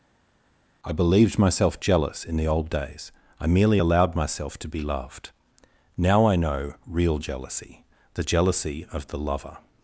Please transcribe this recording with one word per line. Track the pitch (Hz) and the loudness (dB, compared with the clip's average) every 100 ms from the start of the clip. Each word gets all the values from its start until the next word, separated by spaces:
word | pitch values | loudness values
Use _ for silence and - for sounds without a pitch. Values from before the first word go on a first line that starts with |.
| _ _ _ _ _ _ _ _ | _ _ _ _ _ _ _ _
I | - | -6
believed | 80 87 95 110 - | 0 4 6 4 4
myself | 95 - 90 - | 2 4 0 0
jealous | - 87 71 - | 2 2 2 -6
in | - 80 | -6 -2
the | 78 | 0
old | 80 78 | -2 -2
days, | 76 71 71 - _ _ _ | -6 -8 -14 -20 _ _ _
I | 76 | 2
merely | 90 107 104 | 4 4 4
allowed | 85 85 90 80 | 4 4 2 0
myself | 76 - 71 - | -4 -6 -10 -10
to | 80 | -10
be | 80 | -8
loved; | 73 69 64 - - _ _ _ _ _ _ - | -6 -6 -8 -18 -20 _ _ _ _ _ _ -2
now | 87 101 | 2 4
I | 110 90 | 4 2
know | 80 69 71 - - | 0 -2 -6 -10 -8
real | 82 87 76 | 0 0 0
jealousy, | 69 65 65 - - - _ _ _ | -4 -10 -10 -12 -14 -20 _ _ _
the | - | -8
jealousy | 78 85 92 87 78 73 - | -2 2 2 0 -6 -8 -8
of | 80 - | -10 -8
the | 73 | -6
lover. | 73 71 76 73 _ _ | -4 -6 -8 -18 _ _